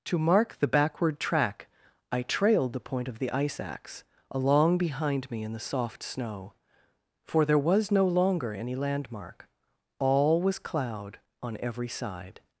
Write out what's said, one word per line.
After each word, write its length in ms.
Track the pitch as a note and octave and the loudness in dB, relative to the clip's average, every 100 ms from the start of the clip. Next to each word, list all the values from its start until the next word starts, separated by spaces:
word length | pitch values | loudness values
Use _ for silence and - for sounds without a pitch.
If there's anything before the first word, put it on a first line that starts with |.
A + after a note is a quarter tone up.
To 120 | - E3 | -2 0
mark 400 | D#3+ F#3+ A#3 - | 4 4 2 0
the 80 | C3 | 2
backward 520 | D3 D3 - E3 D3+ | 4 2 2 -2 0
track 480 | - D#3+ A2+ - - _ _ _ _ | -2 0 0 -4 -20 _ _ _ _
I 120 | B2+ | -4
trailed 500 | B2 - G3+ G3+ B2+ | -2 0 4 4 2
the 60 | A#2 | -4
point 280 | - B2+ B2 | -4 -4 -4
of 120 | A2+ | -4
the 120 | C3 | -4
ice 280 | C3+ C#3+ - | 0 -2 -2
axe 440 | F#2 - - - _ _ _ | -8 -10 -14 -18 _ _ _
along 460 | C3+ C3 C#3+ D#3+ F3 | -2 4 6 6 4
behind 520 | E3+ C3 D3+ C#3 B2 | 0 -2 -2 -2 -4
me 140 | A2+ | -6
in 100 | A2 | -4
the 60 | A2 | -6
soft 420 | - C3+ A#2 - | -4 -4 -4 -6
snow, 520 | - - A#2 G2+ F#2+ _ _ _ _ _ _ _ | -10 -6 -6 -6 -12 _ _ _ _ _ _ _
for 220 | - D#3+ | -2 0
there 140 | D3 D3+ | 4 4
was 320 | C#3+ G3+ G#3 | 4 2 4
no 160 | G3+ F#3+ | 2 4
longer 440 | F3+ F#3+ F3+ A2+ | 4 2 2 -2
any 240 | G2+ A#2+ | -4 -4
landmark; 720 | C3 C#3 C#3+ A#2+ A2 F2 - - _ _ _ _ _ | -2 -2 -2 -4 -10 -12 -16 -20 _ _ _ _ _
all 420 | C3+ C#3 D3 E3 | 2 4 4 4
was 160 | F#3+ F#3+ | 2 -2
cloud 600 | - D#3 B2 G#2+ G2+ - _ _ | -4 -2 -2 -6 -10 -14 _ _
on 120 | A#2+ A2 | -8 -4
every 300 | A#2+ A#2 A#2+ | -6 -4 -6
side. 540 | - A2+ F2+ F#2+ - _ _ | -6 -8 -8 -12 -18 _ _